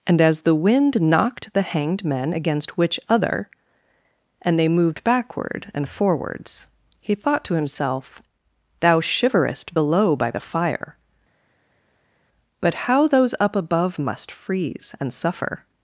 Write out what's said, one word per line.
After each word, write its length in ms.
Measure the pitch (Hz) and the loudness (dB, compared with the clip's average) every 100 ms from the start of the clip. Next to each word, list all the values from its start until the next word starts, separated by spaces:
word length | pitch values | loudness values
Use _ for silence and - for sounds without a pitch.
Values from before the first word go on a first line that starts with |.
| - | 2
And 120 | 170 | 4
as 220 | 160 156 | 4 4
the 140 | 175 | 2
wind 460 | 156 185 254 285 240 | 4 4 4 4 2
knocked 520 | 160 165 220 - - | 2 2 0 -6 -4
the 80 | 196 | -4
hanged 420 | 185 165 147 190 | -2 -2 -2 -2
men 300 | 165 135 139 | -2 -2 -2
against 460 | 175 156 147 - - | -2 -2 -2 -4 -2
which 220 | 170 - - | -2 -2 0
other, 400 | 226 175 - - _ _ _ _ _ _ _ _ _ | 0 2 -2 -6 _ _ _ _ _ _ _ _ _
and 180 | 175 165 | -2 2
they 100 | 160 | 2
moved 340 | 170 170 160 | 4 2 0
backward 680 | 226 247 - - - - - | 0 0 -2 -8 -8 -8 -8
and 140 | - 139 | -8 -8
forwards, 800 | - 196 160 - - - - - _ _ _ | -2 0 0 -4 -10 -12 -14 -16 _ _ _
he 140 | - | -6
thought 300 | 202 285 294 | -2 0 -2
to 100 | - | -2
himself: 680 | 165 147 - 139 131 - - _ _ _ _ _ _ | -2 -2 -4 -4 -4 -8 -20 _ _ _ _ _ _
"Thou 200 | 170 165 | 2 2
shiverest 760 | 160 - 254 214 127 135 - | 0 0 2 2 0 -2 -4
below 420 | 165 147 170 208 | -2 2 2 2
by 160 | 139 117 | 2 -2
the 100 | - | -4
fire, 560 | - 170 170 - - - _ _ _ _ _ _ _ _ _ _ _ _ _ _ _ _ | -4 -2 -2 -4 -8 -16 _ _ _ _ _ _ _ _ _ _ _ _ _ _ _ _
but 140 | 175 | -2
how 340 | - - 269 302 | -2 0 2 4
those 260 | 262 254 - | 4 2 0
up 160 | 202 202 | 0 0
above 420 | 165 170 185 180 | 0 0 0 -2
must 320 | 135 - - | -4 -6 -12
freeze 640 | - - 190 156 - - - | -14 -6 -4 -4 -6 -16 -8
and 140 | 135 | -6
suffer!" 500 | - 170 - - - _ _ | -2 -4 -4 -8 -8 _ _